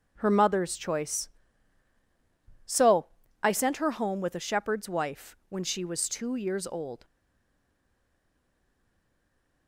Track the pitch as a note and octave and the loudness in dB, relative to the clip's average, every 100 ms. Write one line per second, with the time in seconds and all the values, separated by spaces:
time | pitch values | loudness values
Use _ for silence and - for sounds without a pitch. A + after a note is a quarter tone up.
0 | _ - G#3+ G3+ G#3 F#3+ F3 - - D#3 | _ -2 2 6 6 4 0 -4 -2 -2
1 | D3+ - - - _ _ _ _ _ _ | -2 -6 -8 -16 _ _ _ _ _ _
2 | _ _ _ _ - - - - B3 F#3 | _ _ _ _ -20 -20 -6 6 8 6
3 | - - _ _ G#3+ G#3+ C4 C#4+ D#4 A#3 | 2 -20 _ _ 0 2 0 0 -2 -2
4 | G#3+ F#3+ F3+ F3 - G#3 G#3 G#3+ G3+ F3 | -4 -2 -4 -4 -4 -2 -2 -6 -4 -4
5 | D3+ C#3+ - - _ F#3+ F3+ F#3+ F3+ E3 | -4 -6 -18 -20 _ -6 -4 -4 -4 -4
6 | - - A#3 B3+ F#3+ F#3+ F3+ E3+ C#3+ A#2+ | -4 -4 -4 -4 -4 -4 -6 -8 -8 -12
7 | - _ _ _ _ _ _ _ _ _ | -18 _ _ _ _ _ _ _ _ _
8 | _ _ _ _ _ _ _ _ _ _ | _ _ _ _ _ _ _ _ _ _
9 | _ _ _ _ _ _ | _ _ _ _ _ _